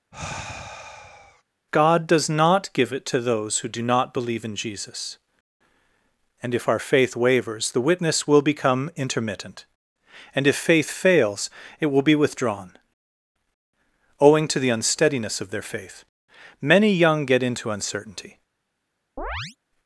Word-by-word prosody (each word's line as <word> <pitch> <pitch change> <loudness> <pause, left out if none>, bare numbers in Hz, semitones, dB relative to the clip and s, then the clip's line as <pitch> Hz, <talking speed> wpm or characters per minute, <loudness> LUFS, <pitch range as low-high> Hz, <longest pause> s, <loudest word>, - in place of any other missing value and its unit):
God 160 +2 +3
does 165 -3 +3
not 165 +5 +2
give 125 -3 0
it 135 - -8
to 140 - -1
those 110 -3 -2
who - - -8
do 115 0 -8
not 125 +2 0
believe 120 -4 -5
in 110 -3 -9
Jesus; 100 0 -8 1.2
and - - -4
if - - -5
our - - +1
faith 130 -2 +1
wavers, 120 -3 0
the - - 0
witness 165 0 0
will 145 0 +6
become 140 -2 0
intermittent; 120 -8 -7 0.7
and 135 +1 0
if 140 - +5
faith 165 -3 +2
fails, 105 - +1 0.3
it 155 -2 -1
will 140 0 +3
be 155 +2 +4
withdrawn. 115 -10 -2 1.5
Owing 155 +2 +6
to 150 - -1
the 130 -3 +1
unsteadiness 120 - 0
of - - -11
their - - -6
faith, - - -13 0.5
many 190 +9 +5
young 160 -5 +3
get 130 -1 +2
into 120 -2 -4
uncertainty. 105 -2 -8
130 Hz, 130 wpm, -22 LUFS, 115-155 Hz, 1.5 s, will